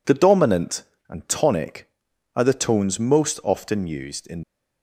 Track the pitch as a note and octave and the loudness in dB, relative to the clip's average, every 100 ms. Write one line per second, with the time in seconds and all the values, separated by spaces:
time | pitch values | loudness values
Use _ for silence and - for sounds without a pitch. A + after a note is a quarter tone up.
0 | - C3+ F#3 G3 C#3 F2+ E2+ - _ _ | 2 4 6 6 4 2 -2 -10 _ _
1 | _ D#2+ - - D#3 F2+ D2+ - _ _ | _ -16 -8 -2 0 0 -6 -12 _ _
2 | _ _ _ - B2 B2+ - A2 G2 F#2 | _ _ _ 0 0 0 0 0 0 -4
3 | A#2+ D3+ D3 - - F#2+ - G#2+ F2 D2 | 0 0 0 -6 -4 -4 -2 -4 -4 -8
4 | C#2 - - E2+ D#2+ _ _ _ | -10 -14 -12 -14 -14 _ _ _